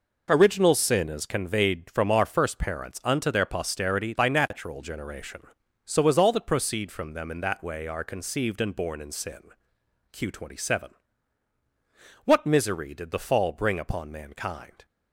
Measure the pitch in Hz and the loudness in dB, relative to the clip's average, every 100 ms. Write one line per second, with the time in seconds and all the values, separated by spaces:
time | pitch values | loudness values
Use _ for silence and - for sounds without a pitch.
0 | _ _ - 151 202 196 180 147 - 110 | _ _ 2 6 6 8 4 6 4 2
1 | 80 76 - 104 90 107 98 87 - - | 2 -4 -4 -4 -2 2 2 2 -2 0
2 | 104 110 101 - 139 - - 78 64 - | 4 4 4 2 0 0 -4 -4 -10 -6
3 | 120 147 151 110 92 92 - - 95 98 | 0 0 2 2 0 -2 -4 -2 0 0
4 | 110 113 123 147 143 - 92 71 69 78 | -2 0 2 2 0 -4 -10 -10 -10 -10
5 | 73 69 - - - _ _ _ - - | -10 -10 -12 -16 -20 _ _ _ -2 2
6 | 151 143 202 226 - 147 - 113 101 - | 4 6 4 2 -2 -2 0 -4 -6 -8
7 | 80 78 80 82 95 98 85 78 80 80 | -8 -8 -8 -6 -4 -4 -6 -8 -8 -8
8 | - 95 - - 120 98 107 90 85 78 | -8 -10 -8 -4 -4 -2 -4 -2 -6 -6
9 | 73 - - 65 - _ _ _ _ _ | -10 -10 -10 -14 -20 _ _ _ _ _
10 | _ - 107 - 78 - - 110 - _ | _ -8 -8 -8 -14 -10 -4 -4 -6 _
11 | _ _ _ _ _ _ _ _ _ _ | _ _ _ _ _ _ _ _ _ _
12 | - - - 294 151 151 107 85 71 71 | -20 -8 4 4 6 4 4 -4 -6 -10
13 | 85 92 - 123 90 - 107 90 76 87 | -6 -6 2 2 2 0 -2 0 -4 -6
14 | 76 76 71 71 101 80 - _ _ _ | -6 -12 -14 -8 -8 -8 -14 _ _ _
15 | _ | _